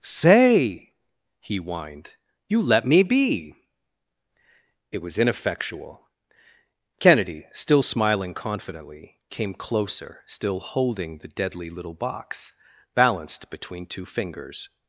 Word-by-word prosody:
"Say," 190 - +5 0.5
he 105 - -5
whined, 85 -5 -10 0.3
"you 225 +2 +2
let - - +3
me 165 +9 +7
be!" 195 - +1 1.4
It - - -6
was 85 -1 -9
ineffectual. - - -3 0.9
Kennedy, 80 -2 +5
still 145 -2 +3
smiling 105 -7 +1
confidently, 80 -8 -10
came 105 -4 -5
closer, 105 -1 -5
still 95 -3 -3
holding 100 -9 -4
the 75 - -16
deadly 90 -3 -6
little 85 0 -11
box, 80 - -7 0.4
balanced - - +1
between 90 -1 -11
two 95 - -8
fingers. - - -7
95 Hz, 105 wpm, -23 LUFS, 85-125 Hz, 1.4 s, me